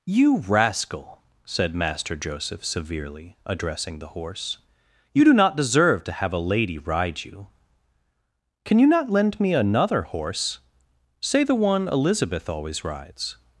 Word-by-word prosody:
"You 260 +8 +4
rascal!" 105 -1 0 0.2
said 85 0 -2
Master 80 -1 -3
Joseph 75 -1 -7
severely, 80 0 -7
addressing 80 - -6
the 80 -1 -14
horse. 85 -1 -7 0.6
"You 285 +2 +7
do 305 -1 +9
not 195 - +5
deserve 145 - +3
to - - -6
have - - -4
a 90 - -1
lady 90 0 -1
ride 80 +1 -3
you." 100 +1 -17 1.2
"Can 220 - +4
you 270 - +8
not 325 -4 +4
lend 205 +1 +1
me 195 -3 +2
another 100 -8 +2
horse - - -4 0.6
say 275 +2 +2
the 275 -2 +2
one 195 -4 +1
Elizabeth 135 - -1
always 80 0 -6
rides?" 75 -4 -8
100 Hz, 140 wpm, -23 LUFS, -, 1.2 s, do